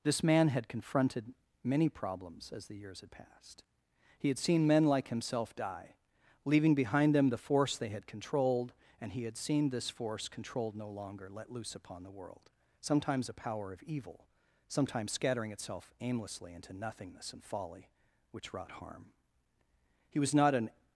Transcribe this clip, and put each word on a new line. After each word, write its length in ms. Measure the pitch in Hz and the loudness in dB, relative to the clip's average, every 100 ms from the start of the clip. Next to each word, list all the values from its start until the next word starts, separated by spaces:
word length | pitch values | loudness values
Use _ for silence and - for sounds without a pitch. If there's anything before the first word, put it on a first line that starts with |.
This 200 | 147 139 | 0 0
man 240 | 165 160 160 | 4 6 4
had 200 | 127 117 | 2 -4
confronted 640 | 117 - 143 131 123 110 - _ _ | -10 -2 2 2 0 -10 -20 _ _
many 240 | 120 139 160 | -2 2 2
problems 640 | - 98 92 90 85 - | 0 -8 -6 -10 -14 -12
as 160 | 107 - | -12 -12
the 100 | 104 | -14
years 240 | 101 90 | -14 -16
had 100 | 104 | -18
passed. 520 | - - - - - _ _ _ _ _ _ | -20 -20 -20 -20 -20 _ _ _ _ _ _
He 120 | 143 | -2
had 100 | 127 | 0
seen 280 | - 170 151 | 2 4 6
men 180 | 156 | 6
like 240 | 156 135 - | 6 4 0
himself 460 | 117 - 123 110 | -6 -4 -4 -6
die, 400 | - 104 87 92 _ _ _ _ _ | -6 -8 -8 -14 _ _ _ _ _
leaving 300 | 139 151 156 | 4 8 8
behind 400 | 143 123 147 151 | 6 6 6 8
them 160 | 147 139 | 8 6
the 80 | 117 | 4
force 400 | - 143 135 - | 2 4 4 0
they 120 | 117 | -6
had 180 | 104 - | -8 -10
controlled, 680 | 107 - 147 131 123 123 _ _ _ | -14 -2 2 2 2 -2 _ _ _
and 120 | 110 | -10
he 120 | 98 | -8
had 140 | 117 110 | -8 -8
seen 320 | - 151 147 | 0 2 2
this 200 | 123 - | 0 -6
force 380 | - 113 107 - | -6 -6 -6 -8
controlled 480 | - - 131 113 | -12 -8 -6 -6
no 140 | 107 104 | -6 -10
longer 400 | 101 98 98 95 | -10 -10 -12 -14
let 220 | 101 110 | -14 -12
loose 240 | 120 107 | -12 -12
upon 280 | 98 - 90 | -14 -14 -16
the 80 | 92 | -14
world, 380 | 98 90 - _ _ _ _ | -16 -16 -18 _ _ _ _
sometimes 500 | - 147 147 135 117 | -2 0 0 -4 -4
a 40 | |
power 380 | - 123 110 98 | -8 -8 -6 -8
of 120 | 92 | -12
evil, 420 | - 151 98 80 _ _ _ _ _ | -10 -10 -10 -20 _ _ _ _ _
sometimes 440 | - 135 120 107 | -2 0 -2 -4
scattering 400 | - 139 123 107 | -2 -2 -2 -4
itself 420 | 104 - 92 - _ | -10 -10 -10 -12 _
aimlessly 520 | 120 120 101 - 87 | -4 -4 -6 -14 -14
into 200 | 85 - | -16 -14
nothingness 580 | 92 110 - 95 78 - | -8 -8 -8 -16 -14 -16
and 120 | 117 | -16
folly, 460 | - 104 87 87 - _ _ _ _ | -8 -8 -6 -12 -20 _ _ _ _
which 220 | 110 - | -16 -12
wrought 180 | 95 85 | -12 -12
harm. 380 | - 82 82 - _ _ _ _ _ _ _ _ _ _ | -14 -16 -16 -20 _ _ _ _ _ _ _ _ _ _
He 100 | 151 | -2
was 140 | 139 | 2
not 220 | 147 147 | 4 4
an 160 | 131 110 _ _ | 4 -2 _ _